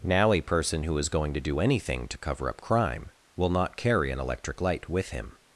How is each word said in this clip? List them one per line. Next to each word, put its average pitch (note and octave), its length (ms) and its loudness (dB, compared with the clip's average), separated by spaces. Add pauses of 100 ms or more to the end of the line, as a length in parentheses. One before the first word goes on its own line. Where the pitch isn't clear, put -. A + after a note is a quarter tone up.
Now, F#2+ 300 6
a F2 80 4
person E2 400 0
who D#2 160 0
is D2 120 0
going D2+ 260 0
to C#2 60 -2
do C#2+ 180 -2
anything F2+ 480 0
to - 100 -10
cover C2 320 -4
up - 100 -10
crime F2 520 0 (240)
will F2+ 160 2
not F2+ 260 2
carry G2+ 320 2
an C2 100 -2
electric C2 400 -4
light F2+ 300 -2
with F2+ 200 0
him. - 280 -10 (180)